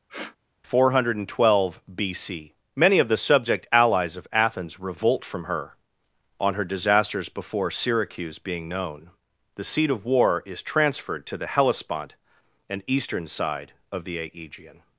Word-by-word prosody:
Four 130 +1 +4
hundred 120 -6 +1
twelve 100 -7 +3
B 95 0 -2
C 80 -5 -4 0.2
Many 180 +7 +6
of - - +5
the 110 -1 +2
subject 130 -3 +3
allies 95 -8 +4
of 90 - -13
Athens 95 -6 +1
revolt 95 -3 -1
from - - -8
her, - - -5 0.6
on 100 -1 +1
her 105 -1 -2
disasters 100 +3 +1
before - - -4
Syracuse 90 -9 -2
being 85 -3 -6
known; 85 -2 -7 0.5
the - - -6
seat 155 -1 +2
of 115 -6 -3
war 120 -9 +3
is 95 -3 -9
transferred 150 -3 0
to - - -6
the - - -7
Hellespont - - 0 0.5
and 100 0 -6
eastern 130 -10 -2
side - - -4 0.2
of 95 -4 -7
the 85 -2 -6
AEgean. 80 -1 -12
100 Hz, 150 wpm, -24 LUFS, 90-120 Hz, 0.6 s, Many